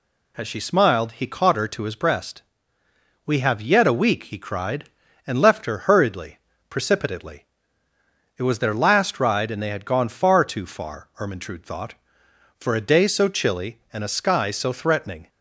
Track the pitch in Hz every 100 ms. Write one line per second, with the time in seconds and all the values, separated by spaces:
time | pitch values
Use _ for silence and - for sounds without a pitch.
0 | _ _ _ - 107 110 - 180 196 120
1 | 113 - 127 - 185 127 107 - 107 104
2 | 165 110 - - _ _ _ _ _ _
3 | _ _ - 147 131 110 107 208 202 123
4 | 196 143 - 104 - 95 92 143 - _
5 | _ _ - 127 202 - - 104 - 202
6 | 123 90 80 _ _ _ _ - - 190
7 | - 90 80 76 _ _ _ _ _ _
8 | _ _ _ - 127 117 113 107 165 208
9 | 185 - 123 101 110 104 107 104 - 127
10 | 117 - 185 190 143 113 90 - 78 76
11 | - - 101 92 - 87 - 85 101 -
12 | _ _ _ _ _ _ 127 110 104 156
13 | 196 - 196 - 120 90 98 - _ 110
14 | 104 - - 175 104 - 131 127 160 156
15 | - 82 80 _